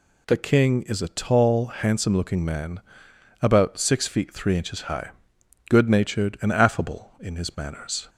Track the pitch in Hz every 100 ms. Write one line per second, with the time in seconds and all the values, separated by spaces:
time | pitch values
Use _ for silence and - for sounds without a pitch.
0 | _ _ - 120 - 139 131 123 - 101
1 | 85 - - 123 117 117 120 - 110 110
2 | - 95 87 92 82 78 80 90 _ -
3 | - _ _ _ 117 107 92 - - 131
4 | - 110 - - 104 90 82 - - 71
5 | - - _ _ _ _ _ 117 117 104
6 | 104 - 101 - 107 104 113 - 80 -
7 | - _ 95 85 85 - 71 - - -
8 | -